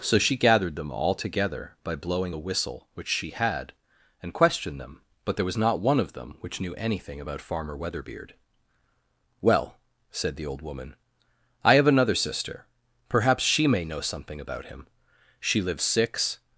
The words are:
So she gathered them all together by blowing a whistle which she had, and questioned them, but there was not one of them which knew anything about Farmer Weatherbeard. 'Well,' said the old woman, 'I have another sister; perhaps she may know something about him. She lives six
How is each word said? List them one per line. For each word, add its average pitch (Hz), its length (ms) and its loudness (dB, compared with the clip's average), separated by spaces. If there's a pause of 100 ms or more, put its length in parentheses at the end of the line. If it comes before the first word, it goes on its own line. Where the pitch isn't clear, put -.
So - 140 4
she 117 180 2
gathered 107 400 4
them 76 160 -6
all 73 220 0
together 95 600 -4 (100)
by 82 120 -4
blowing 87 380 -2
a 80 80 -8
whistle 80 560 -4
which - 140 -10
she - 220 -4
had, 87 420 -2 (500)
and 87 100 -8
questioned 80 460 0
them, 64 220 -14 (240)
but 101 100 0
there 98 100 0
was 90 120 -2
not 87 240 2
one 131 180 4
of 90 140 -2
them 64 260 -12
which - 220 -10
knew 90 140 -4
anything 98 440 -4
about 71 220 -8
Farmer 78 360 -6
Weatherbeard. 78 560 -8 (1080)
'Well,' 92 360 2 (320)
said 76 280 -4
the 78 80 -6
old 69 160 -6
woman, 71 340 -10 (680)
'I 123 100 10
have 139 120 8
another 131 280 6
sister; - 500 -6 (440)
perhaps 123 340 4
she - 240 2
may 101 160 4
know 80 160 -4
something 76 400 -8
about 65 280 -8
him. 65 200 -14 (540)
She - 200 2
lives 90 220 -2
six - 560 0 (180)